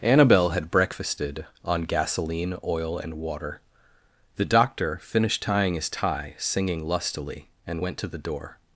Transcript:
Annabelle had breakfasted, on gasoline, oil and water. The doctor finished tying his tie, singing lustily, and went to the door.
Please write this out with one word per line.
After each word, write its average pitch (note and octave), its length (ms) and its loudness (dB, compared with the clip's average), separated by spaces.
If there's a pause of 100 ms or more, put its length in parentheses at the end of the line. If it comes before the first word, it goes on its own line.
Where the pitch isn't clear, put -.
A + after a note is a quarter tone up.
Annabelle A2+ 480 8
had E2 220 -2
breakfasted, D2+ 720 0 (180)
on E2+ 200 0
gasoline, E2 800 -2
oil E2 340 -2
and D#2+ 180 -8
water. D2+ 460 -6 (760)
The G2+ 80 0
doctor F#2 580 2
finished - 400 0
tying G2+ 320 2
his D#2+ 140 -4
tie, D2+ 480 -4
singing F2 500 -2
lustily, D2+ 600 -4 (200)
and E2 160 -4
went F2+ 180 -4
to - 80 -4
the E2+ 120 -8
door. D2 400 -8 (160)